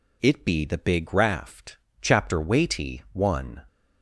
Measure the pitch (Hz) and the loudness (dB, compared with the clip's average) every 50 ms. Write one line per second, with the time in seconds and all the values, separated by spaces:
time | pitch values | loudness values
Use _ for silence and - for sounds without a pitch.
0 | _ _ _ _ - 127 151 - - - 87 78 76 71 87 82 _ - 90 87 | _ _ _ _ 2 2 2 2 -2 -2 0 0 -2 -2 -4 -4 _ 0 0 0
1 | 80 - - 95 110 110 95 73 - - - - _ - - _ _ _ _ _ | -2 0 2 2 2 2 0 -4 -10 -14 -20 -20 _ -20 -20 _ _ _ _ _
2 | - - 135 107 - - 95 80 78 80 113 143 170 165 - - 76 65 64 58 | 2 2 2 2 4 0 -2 -2 0 2 2 2 2 0 -4 -6 -6 -8 -10 -12
3 | - - - - 98 101 85 67 65 62 58 - - _ _ _ _ _ _ _ | -16 -12 -4 -2 0 0 0 -2 -6 -10 -14 -16 -18 _ _ _ _ _ _ _